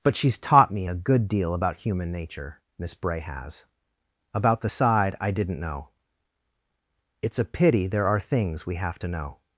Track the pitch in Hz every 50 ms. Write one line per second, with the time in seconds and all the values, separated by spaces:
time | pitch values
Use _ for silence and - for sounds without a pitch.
0 | _ 147 - - - 135 113 - - - 156 139 127 - 101 101 92 90 87 87
1 | 90 - 131 123 110 98 107 101 90 85 87 87 92 90 78 - - 113 98 90
2 | 90 85 87 87 82 78 - 80 71 71 80 _ _ _ _ - 87 85 - _
3 | - 90 82 82 76 80 71 67 65 73 - - - _ _ _ _ _ _ _
4 | _ _ _ _ _ _ - 104 104 113 113 - - 104 - - 131 117 113 107
5 | 98 98 - - 95 104 95 104 101 90 90 69 85 80 73 69 - _ _ _
6 | _ _ _ _ _ _ _ _ _ _ _ _ _ _ _ _ _ _ _ _
7 | _ _ _ _ - 110 - - 110 - - - 175 170 131 101 90 92 101 104
8 | 101 95 104 101 - - 147 123 104 90 80 82 - 87 90 82 95 87 82 -
9 | - 87 87 80 73 69 69 _ _ _ _